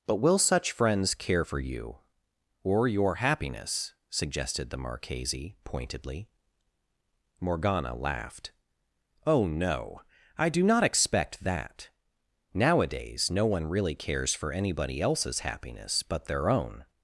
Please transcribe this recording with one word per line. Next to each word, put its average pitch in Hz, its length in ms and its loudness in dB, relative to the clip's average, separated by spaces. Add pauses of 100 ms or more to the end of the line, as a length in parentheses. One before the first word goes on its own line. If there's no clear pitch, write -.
"But 107 80 2
will 160 240 4
such - 320 4
'friends' 104 420 4
care 85 320 2
for 71 160 -4
YOU 58 380 -6 (680)
or 107 240 4
YOUR 98 280 4
happiness?" 73 760 -2 (140)
suggested 69 640 -4
the 67 80 -6
Marchese, 64 880 -6
pointedly. 69 680 -8 (1080)
Morgana 85 540 0
laughed. 65 580 -6 (760)
"Oh, 147 200 4
no, 76 560 -2 (360)
I 165 120 2
do 170 140 2
not 226 200 6
expect - 600 0
that! 90 460 -4 (640)
Nowadays 78 760 0
no 98 160 2
one 90 200 2
really 85 280 0
cares 67 400 -2
for 73 180 -4
anybody 76 500 -2
else's 123 380 0
happiness - 600 -6
but - 240 -4
their 73 240 0
own. 62 360 -2 (180)